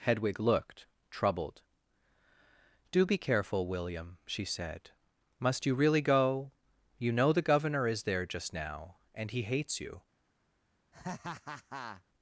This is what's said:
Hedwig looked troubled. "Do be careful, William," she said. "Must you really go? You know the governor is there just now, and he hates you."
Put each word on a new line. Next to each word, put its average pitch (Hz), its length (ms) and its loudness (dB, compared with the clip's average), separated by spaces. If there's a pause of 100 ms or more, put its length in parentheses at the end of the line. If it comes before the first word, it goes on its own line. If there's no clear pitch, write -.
Hedwig 110 380 0
looked - 480 0 (240)
troubled. 87 500 -2 (1300)
"Do 185 140 6
be 190 140 0
careful, 101 480 0
William," 87 580 -4
she - 200 -6
said. 82 440 -8 (500)
"Must 123 280 0
you 135 80 2
really 151 260 4
go? 135 520 2 (440)
You 120 140 0
know 123 200 4
the 160 120 2
governor 147 440 2
is 113 140 -2
there 92 240 0
just 85 260 -8
now, 78 460 -8 (160)
and 110 160 -8
he 120 140 -4
hates 131 360 -4
you." - 220 -10 (2250)